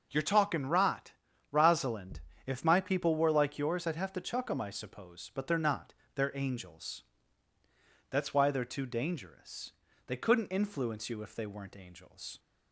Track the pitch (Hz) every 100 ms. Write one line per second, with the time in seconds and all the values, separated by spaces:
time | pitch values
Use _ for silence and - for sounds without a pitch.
0 | _ 147 151 208 196 160 131 170 190 110
1 | - _ _ _ _ 147 160 165 135 110
2 | 92 98 - - - 131 160 180 185 185
3 | 170 156 160 151 143 - 147 175 175 151
4 | 185 185 - 247 247 143 104 - 101 -
5 | 90 87 - - 131 165 156 110 - _
6 | _ - 139 139 139 123 90 80 - -
7 | _ _ _ _ _ _ _ _ _ _
8 | _ 139 147 143 143 135 120 - 131 117
9 | 147 160 87 71 - - - _ _ _
10 | - 127 - 226 208 190 208 - 120 107
11 | - 110 104 - 107 104 98 101 90 90
12 | 90 - - - _ _ _